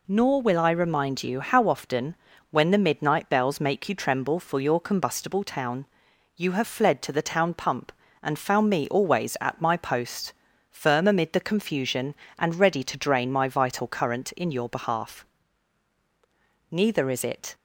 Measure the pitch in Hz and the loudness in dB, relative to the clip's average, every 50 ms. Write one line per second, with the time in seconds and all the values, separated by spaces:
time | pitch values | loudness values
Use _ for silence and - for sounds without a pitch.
0 | _ - 190 220 240 262 277 277 240 226 175 170 165 165 170 170 175 170 160 143 | _ 0 2 4 4 4 4 2 2 2 2 4 4 2 2 2 0 0 2 0
1 | 139 139 135 - - 123 123 135 - - - 254 226 180 143 - - _ 127 120 | 0 -2 -4 -4 -4 -6 -6 -6 -2 2 2 4 4 4 0 0 -2 _ -4 -2
2 | 123 156 170 _ _ _ - - _ _ - 151 151 170 196 208 202 160 143 - | -2 -4 -8 _ _ _ -20 -20 _ _ 2 2 4 6 4 4 4 2 2 2
3 | 151 143 147 160 - _ 147 131 127 135 147 - 156 139 139 - - - 202 - | 2 2 2 2 0 _ 0 2 2 0 0 0 -2 -2 -2 -2 -6 -8 -8 -4
4 | - 147 131 131 127 139 156 180 - - - 139 135 147 160 170 _ - 208 185 | -2 -2 -2 0 0 -2 -2 -4 -4 -4 -4 -2 0 2 0 0 _ -2 -2 0
5 | 135 120 - - - - - 196 202 - - 143 127 120 120 127 143 _ _ _ | 0 -2 -4 -6 -8 -6 -6 -6 -6 -4 -6 -6 -6 -6 -6 -8 -10 _ _ _
6 | _ _ _ _ _ _ _ - 170 185 180 202 233 - - - 220 185 143 - | _ _ _ _ _ _ _ -4 -4 -2 -2 -2 -4 -4 -2 2 2 2 2 2
7 | - - 135 151 - - - 165 165 175 165 - - 165 135 120 - - - _ | -4 -4 -4 -4 -4 -2 -2 0 0 0 -2 -2 -2 -2 -2 -4 -8 -14 -20 _
8 | _ _ _ _ - 156 151 - - - 202 214 214 214 202 160 135 - - 190 | _ _ _ _ -6 -6 -6 -4 0 2 2 4 4 4 2 0 -2 0 2 2
9 | 208 165 131 113 120 - - - 127 135 - - 165 165 175 170 - - 135 123 | 4 4 2 0 0 -4 -6 -4 -4 -4 -4 0 0 0 0 0 -2 -4 -4 -4
10 | 120 - - - - - - _ _ _ _ _ _ _ _ - - 156 147 156 | -4 -6 -10 -12 -14 -14 -16 _ _ _ _ _ _ _ _ 0 2 4 4 6
11 | 180 208 202 185 160 156 - 180 - - 214 208 - - 160 139 131 - - 127 | 4 4 4 4 0 0 0 -2 -2 0 -4 -2 -2 -4 -4 -4 -4 -2 -4 -4
12 | 127 143 143 _ - - - - 170 170 165 175 202 190 - 135 131 - - 135 | -4 -6 -8 _ -20 -20 -4 -2 -2 -2 4 4 4 4 4 0 -6 -6 -8 -4
13 | - 147 139 127 123 127 135 135 131 135 - 143 131 127 - - 127 - - - | 0 2 2 2 2 0 0 0 0 0 2 0 0 0 0 -6 -8 -8 -4 -2
14 | 147 123 120 123 131 - - - 175 170 139 123 120 117 - 131 - - 117 110 | -2 -2 -2 -4 -6 -10 -8 -6 -6 -4 -2 -4 -6 -4 -6 -6 -4 -4 -4 -4
15 | 104 - - - - _ _ _ _ _ _ _ _ _ _ _ _ _ _ _ | -6 -10 -14 -20 -20 _ _ _ _ _ _ _ _ _ _ _ _ _ _ _
16 | _ _ _ _ _ _ _ _ _ _ _ _ _ _ 160 170 202 226 214 170 | _ _ _ _ _ _ _ _ _ _ _ _ _ _ -2 0 0 2 2 0
17 | 139 131 127 - - 117 - _ - - - _ | 0 0 -2 -2 -4 -6 -6 _ -12 -16 -16 _